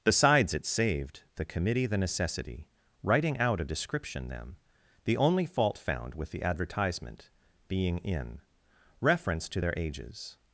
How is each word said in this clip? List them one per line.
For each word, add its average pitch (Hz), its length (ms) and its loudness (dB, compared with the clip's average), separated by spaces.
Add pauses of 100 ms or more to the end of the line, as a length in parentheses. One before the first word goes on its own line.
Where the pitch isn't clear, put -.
Besides 135 500 6
it 76 120 -4
saved 80 580 -2 (120)
the 82 100 -2
Committee 117 400 0
the 104 120 -2
necessity 82 680 -4 (360)
writing 147 340 2
out 117 240 2
a 80 40 0
description 69 600 -6
them, 60 300 -10 (480)
the 110 120 2
only 170 280 4
fault 113 320 0
found 60 380 -4
with 78 160 -6
the - 120 -6
advertisement 87 880 -4 (380)
being 92 320 0
in 65 400 -4 (600)
Reference 117 500 0
to 95 120 -2
their 87 180 0
ages. 73 600 -8 (140)